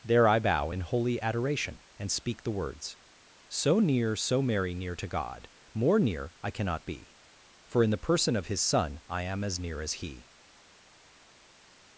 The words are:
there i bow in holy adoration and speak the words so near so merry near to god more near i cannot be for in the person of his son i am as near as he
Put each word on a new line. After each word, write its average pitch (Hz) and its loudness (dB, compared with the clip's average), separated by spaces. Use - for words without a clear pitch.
there 117 6
i 110 6
bow 80 2
in 90 -4
holy 120 0
adoration 120 -2
and 101 -6
speak - -4
the 117 -2
words 78 -6
so 175 2
near 123 2
so 127 0
merry 98 0
near 90 -4
to 92 -8
god 60 -6
more 147 4
near 82 0
i 104 -4
cannot 90 -2
be - -10
for 117 2
in 110 4
the 107 2
person 160 0
of 95 -2
his 98 -2
son 76 0
i 90 -4
am 95 -4
as 92 -4
near 82 -6
as 78 -6
he 67 -10